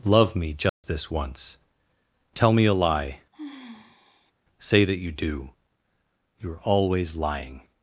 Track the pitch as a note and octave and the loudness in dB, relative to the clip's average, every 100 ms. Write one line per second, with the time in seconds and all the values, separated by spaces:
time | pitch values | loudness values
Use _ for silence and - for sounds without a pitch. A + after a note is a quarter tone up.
0 | G2+ G#2 G#2 F#2+ E2 D2+ G2 _ - E2 | 6 6 6 2 -4 -2 -4 _ -8 -8
1 | - D#2+ C#2 C2+ - - _ _ _ _ | -6 -6 -6 -10 -14 -14 _ _ _ _
2 | _ _ _ - A#2 A2+ G#2+ F#2+ E2+ D2+ | _ _ _ 2 4 6 4 4 2 0
3 | C#2+ C#2 _ - C#4+ C4+ B3+ A3 - _ | -4 -12 _ -16 -16 -16 -20 -20 -20 _
4 | _ _ _ _ _ _ - G#2 F#2+ F#2 | _ _ _ _ _ _ 2 2 4 -2
5 | F2+ D2+ E2 C#2+ C2 _ _ _ _ _ | -6 -6 -6 -6 -12 _ _ _ _ _
6 | _ _ _ _ F#2 D#2+ A2+ G2+ F#2+ F#2 | _ _ _ _ -12 -6 0 2 2 0
7 | F2 D#2+ D2+ C#2+ B1+ C2+ _ _ | -2 -4 -4 -4 -10 -16 _ _